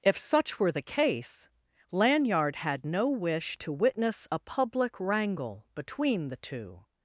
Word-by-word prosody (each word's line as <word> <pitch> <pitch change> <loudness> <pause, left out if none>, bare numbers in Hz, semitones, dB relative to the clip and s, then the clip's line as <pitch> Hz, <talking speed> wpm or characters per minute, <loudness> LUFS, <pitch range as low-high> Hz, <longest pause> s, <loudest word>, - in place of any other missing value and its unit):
If 195 0 +5
such 305 0 +2
were 190 -5 +4
the 150 -3 -4
case, 280 - -1 0.4
Lanyard 205 - +4
had 145 -3 -3
no 185 - 0
wish 170 - -1
to 155 - -6
witness 225 - +1
a 160 - 0
public 255 - -1
wrangle 185 - -2
between 215 - -2
the 130 - -8
two. 105 -8 -11
185 Hz, 145 wpm, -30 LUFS, 145-245 Hz, 0.4 s, If